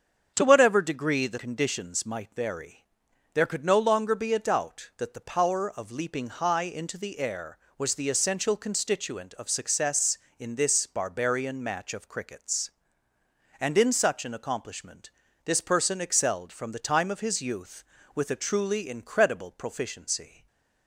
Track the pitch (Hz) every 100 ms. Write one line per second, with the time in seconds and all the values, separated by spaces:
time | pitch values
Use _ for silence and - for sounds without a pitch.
0 | _ _ _ - 269 269 240 202 160 135
1 | 147 143 127 120 120 117 139 - 90 90
2 | 110 113 104 - 117 85 - - _ _
3 | _ _ _ 151 165 156 156 202 226 220
4 | 220 208 226 220 220 160 82 - - -
5 | 120 - - 175 180 185 196 - 104 120
6 | 165 147 123 - 175 170 180 156 165 180
7 | 202 190 131 92 80 - _ - 135 -
8 | 139 131 185 190 - 208 214 202 - 196
9 | - 107 90 - 113 - - - 147 143
10 | - - _ _ 120 117 143 - - 110
11 | 95 90 123 127 131 131 120 92 - 107
12 | - - - - - - - _ _ _
13 | _ _ _ _ _ - 139 156 247 247
14 | 180 - 123 113 - 117 107 - 92 85
15 | - _ _ _ - 165 - 180 - 190
16 | 175 - 131 92 90 - 117 117 - 151
17 | 185 202 220 202 127 104 90 - _ -
18 | - - 143 131 - 202 196 214 156 120
19 | - - 208 98 90 - 117 - 123 -
20 | 87 - 82 - _ _ _ _